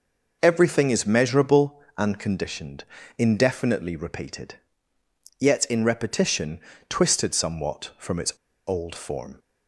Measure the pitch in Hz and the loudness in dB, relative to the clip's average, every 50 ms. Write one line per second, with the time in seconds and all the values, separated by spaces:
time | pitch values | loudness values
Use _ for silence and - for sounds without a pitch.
0 | _ _ _ _ _ _ _ _ - 170 170 170 175 165 - - 143 135 120 101 | _ _ _ _ _ _ _ _ 4 4 6 6 2 4 4 2 2 2 2 0
1 | - 104 107 117 127 120 123 143 139 131 143 143 143 143 - - _ _ _ - | 0 2 4 4 4 4 4 2 4 6 6 6 6 4 -4 -16 _ _ _ -2
2 | 104 104 98 - - 107 98 87 82 78 - - 82 69 69 - - _ - - | -2 -2 -2 -2 -4 -4 -2 -2 -4 -8 -8 -12 -12 -12 -14 -16 -18 _ -20 -20
3 | - - _ - 120 113 110 98 131 127 - - - 123 110 - 82 87 85 73 | -20 -18 _ 0 2 2 4 4 2 2 2 0 -2 -2 -2 -2 -2 -6 -6 -6
4 | 85 78 - - 69 67 - - 64 - - - _ _ _ _ _ _ _ _ | -8 -10 -10 -10 -12 -12 -12 -14 -14 -16 -18 -20 _ _ _ _ _ _ _ _
5 | _ _ _ _ _ - _ _ 127 143 131 - - - 120 113 110 117 117 - | _ _ _ _ _ -20 _ _ 2 2 2 2 -2 -2 -2 0 2 0 0 0
6 | - 104 - - 190 - - - 82 76 80 87 - - - - _ _ - - | -4 -6 -2 -2 0 0 0 -4 -4 -8 -8 -12 -16 -20 -20 -20 _ _ 0 0
7 | 180 - - - - 90 - - - 82 82 80 73 73 73 - - - - _ | 2 2 2 0 -2 -4 -2 -4 -4 -4 -4 -4 -6 -6 -6 -8 -14 -18 -18 _
8 | - - 92 85 71 - - _ _ _ _ _ _ - 95 87 82 85 80 - | -8 -6 -6 -4 -4 -6 -8 _ _ _ _ _ _ -4 -4 -4 -4 -8 -12 -14
9 | - - 73 65 62 67 67 65 _ _ _ _ _ | -10 -8 -8 -8 -8 -12 -18 -20 _ _ _ _ _